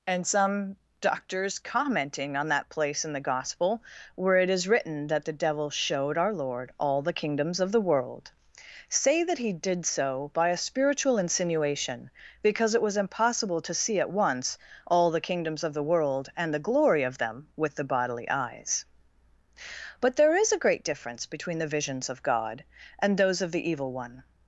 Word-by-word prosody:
And 180 -1 0
some 200 0 +1 0.2
Doctors, 190 +1 -1
commenting 145 - -2
on 145 +2 -1
that 145 -2 +1
place 150 0 -1
in 155 - -6
the 140 - -4
Gospel 175 - -1 0.3
where 185 0 +3
it 185 0 +5
is 185 -1 +1
written 160 -9 +1
that 150 -1 -1
the 160 - -4
devil 150 -1 -1
'showed' 145 +2 -1
our 190 +6 +2
Lord 125 - -5
'all 140 -1 +1
the 175 - -1
kingdoms 155 +3 -2
of 185 +1 0
the 230 -2 +3
world,' 135 -7 -1 0.6
say 300 +5 +4
that 350 0 -1
he 230 -5 -2
did 175 0 -3
so 135 0 -1
by 165 +2 +3
a 175 - 0
spiritual 270 +2 +2
insinuation, 155 -8 0 0.3
because 220 +1 +3
it 230 - +4
was 210 -1 0
impossible 220 -2 +1
to 170 +2 -6
see 200 +3 +2
at - - 0
once 135 -10 0 0.3
'all 175 -1 +5
the 165 0 0
kingdoms 165 -4 -3
of 160 -2 -3
the 150 -1 -2
world 145 -5 +1
and 170 -2 -2
the 150 0 -3
glory 260 - +4
of 130 0 -4
them' 125 +7 -4
with 155 -2 -2
the 145 - -3
bodily 125 -3 -2
eyes. - - -1 1.1
But 255 +1 +2
there 305 +4 +6
is 440 +3 +5
a 420 - 0
great - - +3
difference 120 -6 -5
between 165 +1 -6
the 155 -1 -3
visions 135 -4 -2
of 130 -1 -9
God 110 +4 -1 0.4
and 200 -1 +3
those 190 -2 +3
of 185 -3 -2
the 170 -1 -2
evil 140 -5 -3
one. 125 0 -10
165 Hz, 185 wpm, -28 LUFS, 145-195 Hz, 1.1 s, there